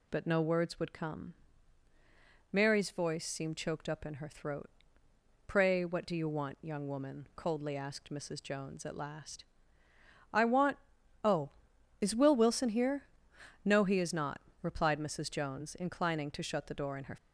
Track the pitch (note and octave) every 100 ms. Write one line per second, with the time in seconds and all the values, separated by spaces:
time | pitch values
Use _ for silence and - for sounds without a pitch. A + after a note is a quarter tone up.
0 | _ D#3 E3 E3 D#3 E3 E3+ - D#3+ -
1 | D#3+ - F3+ - - _ _ _ _ _
2 | _ _ - _ _ F#3+ A3 G#3+ F#3 -
3 | E3+ D#3+ - - D#3+ D#3+ - D#3 - D#3
4 | D3+ C#3+ D3 - D3+ C#3+ - _ _ _
5 | _ _ _ _ - G3+ F#3+ F#3 F3 F3
6 | - E3+ D#3 D3+ C#3 - D#3+ D3 C#3+ C#3
7 | C3+ C#3 C3+ - F3+ D#3 D3 C#3 C#3 -
8 | - C#3+ - D3 - C#3 C3+ D#3+ D3+ -
9 | D3 D#3 - - - _ _ _ _ _
10 | - - _ G#3+ A#3 B3+ C#4 - _ _
11 | _ _ G#3+ F3 C#3+ - _ _ _ _
12 | G3+ A3 C#4+ C4 A3+ A3+ B3 G#3+ B3+ C#4
13 | - _ _ - - - F#3+ G#3 F#3+ G3
14 | F3 E3+ C#3+ - - _ F3 - D#3+ D3
15 | D3+ - D3+ - C#3 C3+ D3+ - F3+ -
16 | F3 D#3+ D3 - E3 D3+ - D3 C#3+ C#3
17 | C3 - _